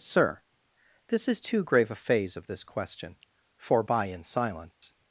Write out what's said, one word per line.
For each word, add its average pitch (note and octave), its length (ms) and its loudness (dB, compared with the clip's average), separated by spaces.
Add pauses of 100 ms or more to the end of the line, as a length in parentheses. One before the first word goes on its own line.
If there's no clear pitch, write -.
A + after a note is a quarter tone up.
Sir, G2 400 2 (680)
this - 180 0
is A#3+ 120 0
too G#3 240 0
grave A#2 280 4
a G#2+ 40 -8
phase G2+ 400 0
of E2+ 120 -12
this - 180 -8
question - 540 -8 (400)
for A#2 260 2
by A2 240 0
in F2+ 200 -10
silence. F#2 680 -6 (180)